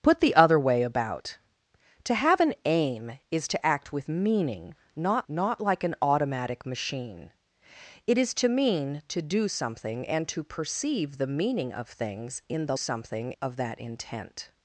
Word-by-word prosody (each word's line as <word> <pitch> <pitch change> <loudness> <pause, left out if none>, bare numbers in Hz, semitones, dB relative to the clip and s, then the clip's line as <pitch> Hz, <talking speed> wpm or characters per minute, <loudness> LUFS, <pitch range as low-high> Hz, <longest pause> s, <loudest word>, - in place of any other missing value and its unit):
Put 320 +2 +7
the 320 - +5
other 160 0 +10
way 130 -3 +4
about, 120 -2 -3 0.7
to 240 - +2
have 325 +10 +5
an 320 -7 +4
aim 135 -6 0
is 160 -2 -1
to - - -1
act 145 -2 +1
with 145 0 -5
meaning, 160 - 0 0.2
not 185 +7 0
not 175 +9 -1
like 195 -3 +1
an 165 -2 0
automatic 135 -4 +1
machine; 125 -6 -6 0.8
it 240 +2 +4
is 255 -2 +2
to 245 - +3
mean 170 - +1
to 175 - -3
do 205 +7 0
something 115 - -4
and 160 0 -1
to 160 - -3
perceive 160 - -3
the 135 0 -1
meaning 155 - -1
of 120 -2 -8
things 115 +2 -7
in 160 -1 -3
the 135 -1 -1
something 115 -1 -4
of 130 -2 -5
that 125 -4 -4
intent. 115 -1 -10
145 Hz, 165 wpm, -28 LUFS, 125-185 Hz, 0.8 s, other